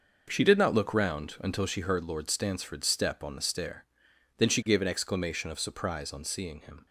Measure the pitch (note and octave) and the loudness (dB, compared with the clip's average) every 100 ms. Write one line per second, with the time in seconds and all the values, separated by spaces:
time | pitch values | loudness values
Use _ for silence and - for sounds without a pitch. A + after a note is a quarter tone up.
0 | _ _ - - F3+ G3+ F3+ G#2+ G2 A2 | _ _ -6 4 8 8 6 4 2 2
1 | G2 D2+ D#2 - G2 F#2 F#2+ - F2+ F#2 | 2 -2 -6 -6 -4 -2 -2 -2 0 -2
2 | E2 D#2+ D2+ - G#2 F2+ - D2 - - | 0 -6 -4 -2 -2 -4 -8 -4 -2 0
3 | F2 - D2 C2+ - - D#2+ - _ _ | -2 -2 -10 -4 -4 -4 -6 -10 _ _
4 | _ _ _ _ A2+ - A2+ G2+ F#2 F2 | _ _ _ _ 2 2 4 4 4 -2
5 | - F#2+ F2 D#2+ E2 D#2 - - F#2+ D#2+ | -2 -2 -2 -4 -8 -6 -8 -4 -4 -4
6 | C#2+ D#2+ D#2+ - F2+ D2 - C#2 _ | -8 -8 -8 -6 -8 -10 -16 -20 _